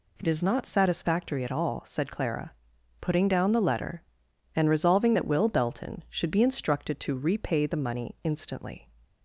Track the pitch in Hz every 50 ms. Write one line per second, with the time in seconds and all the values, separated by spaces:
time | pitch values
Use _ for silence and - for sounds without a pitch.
0 | _ _ _ - - 160 160 156 170 185 226 269 - - - 202 196 180 170 -
1 | - 175 160 175 - - 147 135 127 120 127 143 170 139 120 123 - - - -
2 | 139 131 - - 139 117 113 - - 165 - _ _ _ _ _ _ _ _ _
3 | - - 165 180 190 196 190 180 180 202 220 233 208 147 120 110 - - - 165
4 | _ _ _ _ _ _ _ _ _ _ _ 160 156 156 156 151 - 175 180 202
5 | 220 233 226 175 - - 147 147 202 - - 143 123 120 120 - - - - -
6 | - - - - - 160 - 196 233 262 - - - - 147 - - - 147 -
7 | - - 139 131 135 160 202 220 - - 175 151 151 147 - 156 139 120 120 123
8 | 120 - - _ - 156 156 - - - 135 131 - 107 - - - - - -
9 | - _ _ _